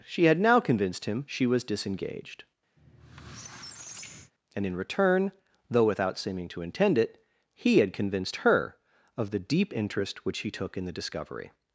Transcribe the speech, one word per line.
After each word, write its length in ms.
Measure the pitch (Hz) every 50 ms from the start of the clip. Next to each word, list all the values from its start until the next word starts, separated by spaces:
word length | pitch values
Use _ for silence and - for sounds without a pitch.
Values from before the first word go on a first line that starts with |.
| _
She 180 | - - - 175
had 160 | 160 160 170
now 200 | 202 226 240 240
convinced 460 | 233 - 127 98 101 92 87 - -
him 200 | - 104 120 143
she 200 | - - - 131
was 200 | 120 123 123 117
disengaged, 800 | - 107 98 - 101 98 85 - - - - - - - - - _ _ _ _ _ _ _ _ - _ - - - - - - - - - - - - - - - - - - - - - - - - - - _ _ _ _ _ _
and 100 | 101 101
in 100 | 95 90
return, 560 | 87 95 - - - 196 185 185 185 190 196 _ _ _ _ _ _ _ _
though 160 | 120 120 113
without 340 | 110 95 - 95 92 - -
seeming 300 | - 104 95 92 87
to 160 | 85 - 87
intend 340 | 85 85 - - 196 214 156
it, 260 | 117 110 - - _ _ _ _ _ _ _
he 240 | _ _ - 233 233
had 160 | 160 110 95
convinced 440 | - - 107 98 95 95 92 - -
her 420 | - - 240 196 98 65 55 - _ _ _ _ _ _ _ _ -
of 120 | 110 101
the 80 | 107 101
deep 360 | 92 - 139 175 202 -
interest 520 | - 117 104 101 - - 98 - - - _
which 160 | - - -
he 120 | - 107
took 260 | - - 98 90 - 98
in 60 | 90
the 80 | 90
discovery. 580 | 82 - - - - 80 76 - 64 55 50 - _ _ _ _